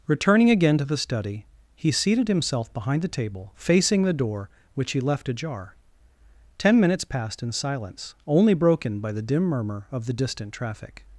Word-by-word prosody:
Returning 200 +10 +5
again 165 -10 +5
to 145 - -2
the 150 +1 -2
study 105 -5 -5 0.3
he 155 - 0
seated 220 - +2
himself 135 - -1
behind 135 +6 -2
the 190 - -3
table, 100 - -8
facing 190 - +3
the 185 -1 +1
door 105 - -4 0.2
which 135 -2 -3
he 140 - -1
left 140 +1 -3
ajar. 120 - -7 0.8
Ten 210 +5 +6
minutes 185 -4 +3
passed 110 -6 -7
in 120 -1 -5
silence 125 -6 -6
only 185 +8 +5
broken 160 - +1
by 110 0 -6
the 110 +1 -6
dim 140 +9 0
murmur 105 - -3
of 125 -3 -6
the 130 - -3
distant 115 -4 -5
traffic. 115 -2 -10
135 Hz, 175 wpm, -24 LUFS, 110-170 Hz, 0.8 s, Ten